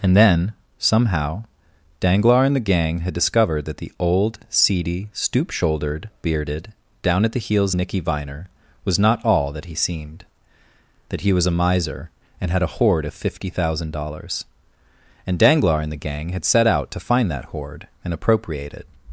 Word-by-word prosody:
And 95 -1 +4
then, 100 -2 +6 0.2
somehow, 95 -5 +1 0.6
Danglar 115 +8 +5
and 140 +1 +2
the 135 - +1
gang 85 -5 0
had 90 +2 -4
discovered 85 -5 +2
that 75 - -7
the - - -10
old, 95 +5 +1
seedy, 90 +1 +2
stoop 135 +8 -1
shouldered, 75 +2 -2
bearded, 80 +3 -3 0.3
down 90 +4 +3
at 115 - -2
the - - -1
heels 100 -4 +1
Nicky 90 +1 -1
Viner 75 +1 -5 0.4
was 95 -2 +1
not 110 +2 +3
all 70 0 +2
that 80 +3 -9
he 85 - -11
seemed; 80 +1 -3 0.8
that - - -6
he 100 -1 +3
was 90 -1 +3
a - - +3
miser, 85 -3 0 0.3
and 90 - -2
had 90 +1 0
a 90 - -2
hoard 95 -10 +2
of 75 - -6
fifty 95 - -5
thousand 80 -3 -2
dollars 75 0 -6 0.8
and 90 -1 -1
Danglar 110 - +5
and 75 - -5
the 75 - -7
gang 75 +2 -6
had 90 -2 -5
set 115 -1 +5
out 75 - 0
to - - -6
find 120 -4 +2
that 70 -6 -6
hoard 75 0 -10 0.2
and 85 -2 -3
appropriate 80 -8 -1
it. - - -14
90 Hz, 175 wpm, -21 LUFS, 80-100 Hz, 0.8 s, then